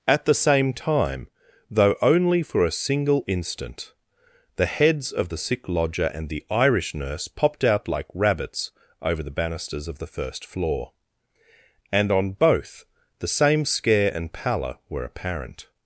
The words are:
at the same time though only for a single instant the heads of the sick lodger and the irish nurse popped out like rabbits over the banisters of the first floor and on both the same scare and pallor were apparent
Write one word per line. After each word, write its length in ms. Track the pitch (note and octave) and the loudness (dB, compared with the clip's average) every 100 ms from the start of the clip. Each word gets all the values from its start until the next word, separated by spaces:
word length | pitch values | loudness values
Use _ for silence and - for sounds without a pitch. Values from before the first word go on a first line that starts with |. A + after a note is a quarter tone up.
| - | 2
at 180 | D3 | 2
the 80 | - | 4
same 400 | D3 D#3 C#3 C3+ | 2 4 4 2
time 560 | B2 - D3+ D2 C2+ - _ _ _ _ | -2 0 0 0 -2 -10 _ _ _ _
though 260 | G#2+ G2+ - | 4 4 6
only 420 | A#2+ E3+ F3+ F3 | 4 4 4 0
for 220 | D#3+ G#2 | 0 2
a 60 | E2+ | 2
single 520 | - - C#3+ C#3+ C#3+ - | 0 -2 0 2 0 0
instant 680 | F#2 E2+ - A#1+ - - _ _ _ _ _ _ | -2 -4 -8 -10 -12 -18 _ _ _ _ _ _
the 100 | - | -2
heads 460 | F2+ - D#3 D3+ - | -2 4 2 2 -4
of 180 | - F#2 | -4 -4
the 80 | D#2+ | -6
sick 320 | - B2+ - | -4 -6 -2
lodger 420 | E2+ E2 D#2+ E2 | -2 0 0 -2
and 160 | D#2 D#2 | -2 -6
the 160 | D#2 _ | -8 _
irish 440 | G#2+ C3+ A2 - | 0 2 2 -2
nurse 340 | D2+ C#2 D2 - | -6 -6 -6 -10
popped 360 | - D3 - | 0 0 2
out 240 | B2 G#2 - | 2 2 0
like 200 | D2+ - | -6 -6
rabbits 580 | F2 G#2 E2 C2+ - - _ _ _ | 0 0 0 -4 -8 -10 _ _ _
over 220 | E2+ D#2+ | -4 -2
the 140 | C#2+ C#2+ | -4 -4
banisters 500 | E2 E2 - D2+ D2+ | -4 -6 -8 -8 -8
of 120 | C#2 | -10
the 80 | D2+ | -10
first 380 | - C2+ - | -8 -8 -8
floor 460 | - F#2 E2 C#2 A#1+ _ _ _ _ _ _ _ _ _ _ | -10 -4 -2 -2 -6 _ _ _ _ _ _ _ _ _ _
and 200 | G2+ G#2 | 0 2
on 200 | F#2+ G2 | 2 0
both 540 | G2 E3 F2+ - - - _ _ _ | 2 4 4 -2 -20 -20 _ _ _
the 80 | - | -6
same 360 | - D3 D3+ | 0 2 2
scare 480 | C#3+ - A2+ G#2 G2+ | 0 -2 2 4 2
and 220 | - E2 | 0 -8
pallor 460 | - B2+ G#2 C2 - _ | -6 -4 -2 -4 -8 _
were 140 | D2 | -8
apparent 640 | B1+ - F#2 E2 A#1+ - - _ | -8 -8 -6 -6 -8 -14 -20 _